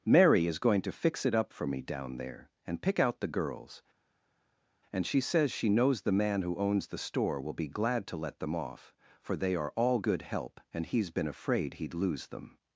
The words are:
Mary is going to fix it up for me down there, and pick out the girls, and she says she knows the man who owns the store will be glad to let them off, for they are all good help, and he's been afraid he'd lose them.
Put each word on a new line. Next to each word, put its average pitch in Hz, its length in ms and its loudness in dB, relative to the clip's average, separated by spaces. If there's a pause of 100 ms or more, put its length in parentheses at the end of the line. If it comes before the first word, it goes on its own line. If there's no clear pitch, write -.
Mary 120 420 8
is 80 100 -2
going 104 240 4
to 95 100 -4
fix - 360 0
it 113 80 2
up 110 180 0
for 78 140 -4
me 67 120 -2
down 67 380 -6
there, 62 320 -10 (160)
and 85 160 -4
pick - 180 0
out 127 200 0
the 98 80 -4
girls, 69 560 -6 (1080)
and 98 140 -2
she 139 160 0
says 151 280 0
she - 200 -2
knows 120 320 2
the 104 100 0
man 101 300 0
who 87 140 -2
owns 101 320 0
the - 100 -8
store 87 420 -2
will 71 140 -6
be 80 140 -4
glad 110 380 -2
to - 100 -8
let 78 240 -6
them 78 140 -4
off, 65 380 -8 (300)
for - 120 -4
they 90 220 0
are 76 180 -2
all 120 260 2
good 95 260 0
help, 73 360 -6 (140)
and 82 140 -4
he's 104 240 0
been 80 160 -2
afraid 78 460 -2
he'd 80 220 -8
lose 85 320 -2
them. - 300 -12 (180)